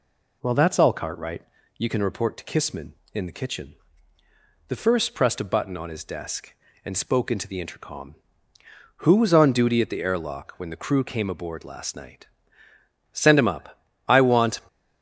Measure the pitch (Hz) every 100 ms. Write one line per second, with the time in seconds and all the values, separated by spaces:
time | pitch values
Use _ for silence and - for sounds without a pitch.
0 | _ _ _ _ 127 120 175 - 147 -
1 | 80 80 82 82 _ _ _ _ 117 107
2 | 98 - 117 - - 156 - 110 78 -
3 | _ - 90 - 127 - 71 78 _ _
4 | _ _ _ _ _ _ _ 123 220 240
5 | - - 123 - 98 110 95 90 82 80
6 | - 78 - - - _ _ _ - 95
7 | - 127 123 110 - 95 82 - - 73
8 | 69 73 _ _ _ _ - - - _
9 | 160 208 220 165 151 123 120 117 110 95
10 | 87 92 76 69 - - 87 82 - 143
11 | 127 117 101 85 87 80 69 69 - -
12 | 65 - - _ _ _ _ _ _ _
13 | _ - 156 151 113 78 - - _ _
14 | - 127 127 120 117 - _ _ _ _